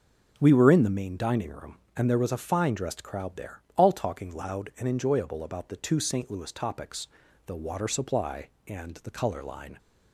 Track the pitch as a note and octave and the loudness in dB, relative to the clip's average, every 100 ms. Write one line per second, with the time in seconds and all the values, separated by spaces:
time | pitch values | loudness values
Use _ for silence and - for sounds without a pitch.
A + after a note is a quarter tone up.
0 | _ _ _ _ D3 C3 B2 F3 G#2+ G2 | _ _ _ _ 8 10 10 8 6 0
1 | F#2+ F#2 A2+ A#2+ D#2+ D2 C#2+ - _ - | -6 -4 -2 -2 -2 -12 -16 -20 _ -2
2 | B2 A#2+ A#2+ B2 - F3 E3 G2+ F2 - | 2 2 0 -4 0 2 2 0 -6 -8
3 | - G2+ F#2+ - - - _ - F#3+ F#3 | -10 -8 -8 -10 -14 -16 _ 4 4 4
4 | F#2 E2+ F#2 D#2+ F2 G2 G2 - B2+ B2+ | -6 -6 -10 -8 -6 -6 -8 -4 -2 0
5 | B2+ C#3 D#2 D#2 D#2+ F2+ - F2+ - D#3 | 2 0 0 -8 -8 -10 -10 -12 -2 0
6 | - C3 A#2+ G2 E2 - A#2 - D2+ - | 0 -4 -6 -10 -10 -6 -6 -6 -12 -12
7 | - _ _ _ - E2+ D#2+ F#2 A2 - | -14 _ _ _ -12 -10 -8 -6 -4 -4
8 | C3 B2 D2+ C2+ - _ - G2 E2 D#2+ | -2 -2 -2 -8 -14 _ -12 -12 -12 -14
9 | - - A#2 D2+ C#2 C2+ C#2+ - _ _ | -14 -4 -4 -4 -10 -12 -16 -18 _ _
10 | _ | _